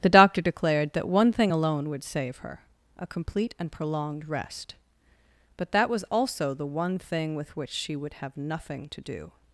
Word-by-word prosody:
The 190 - +6
doctor 195 0 +11
declared 155 -4 +1
that - - -2
one 205 +6 +6
thing 220 -6 +3
alone 155 -2 +1
would 140 -1 -6
save 135 -3 -5
her - - -13 0.4
a 180 - -8
complete 200 +7 -4
and 170 -4 -6
prolonged 150 -1 -5
rest. 150 -3 -7 0.8
But 180 -1 -6
that 210 +4 +5
was 235 -3 -1
also 215 - 0
the 145 +2 -6
one 170 +6 -2
thing 160 -3 -4
with 150 0 -8
which 150 -5 -7
she 155 - -4
would 145 +1 -8
have 135 -1 -11
nothing 145 -1 -7
to - - -11
do. - - -11
155 Hz, 190 wpm, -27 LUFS, 150-185 Hz, 0.8 s, doctor